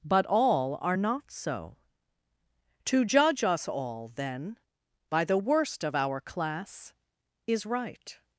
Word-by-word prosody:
But 190 Hz, +5 st, +4 dB
all 205 Hz, -, +3 dB
are 180 Hz, +1 st, +1 dB
not 235 Hz, +9 st, -1 dB
so. -, -, -7 dB, 1.1 s
To 260 Hz, -2 st, +4 dB
judge 280 Hz, +5 st, +5 dB
us 175 Hz, -3 st, +1 dB
all, 115 Hz, -4 st, -6 dB
then, 140 Hz, -, -6 dB, 0.5 s
by 160 Hz, +1 st, +2 dB
the 190 Hz, +1 st, +3 dB
worst 285 Hz, -, +1 dB
of 150 Hz, -1 st, -2 dB
our 135 Hz, -1 st, 0 dB
class, 160 Hz, +4 st, -7 dB, 0.5 s
is 225 Hz, -2 st, 0 dB
right. 245 Hz, +2 st, -6 dB
190 Hz, 130 wpm, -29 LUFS, 145-240 Hz, 1.1 s, judge